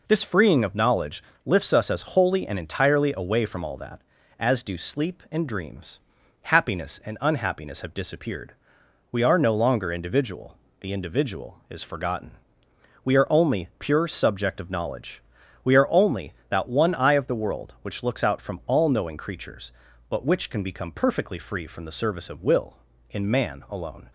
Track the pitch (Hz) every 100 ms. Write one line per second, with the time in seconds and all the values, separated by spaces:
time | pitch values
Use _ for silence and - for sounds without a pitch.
0 | - 208 - 180 220 147 101 98 113 104
1 | 76 - - _ - 190 - 131 - 90
2 | - - 185 190 - 98 80 - 139 147
3 | 143 98 90 113 107 90 80 67 69 -
4 | _ _ _ - 113 127 - 87 - -
5 | 165 180 - 160 151 104 76 - - -
6 | _ _ _ _ - 165 143 92 71 -
7 | - 107 147 147 104 - 73 69 85 95
8 | 90 80 - 82 - _ _ _ _ _
9 | _ 120 120 180 123 107 120 120 92 87
10 | 87 123 120 78 55 - _ _ 95 98
11 | 87 104 139 82 60 - _ 85 - 85
12 | 87 90 - - _ _ _ _ _ _
13 | - 135 135 156 170 101 87 _ - 147
14 | 165 - 120 98 98 - 90 92 82 62
15 | - - _ _ - - 127 135 139 165
16 | 208 107 71 _ _ 98 - 123 170 165
17 | 131 143 131 117 107 69 55 - 202 -
18 | 120 - 110 101 - 92 - 135 160 117
19 | 85 76 - 92 - - - _ - _
20 | _ - 135 185 - 110 92 - 85 -
21 | 262 - - 87 - 98 78 - 80 -
22 | 113 90 - 78 101 156 - _ _ _
23 | _ 107 101 127 95 69 - 98 82 -
24 | -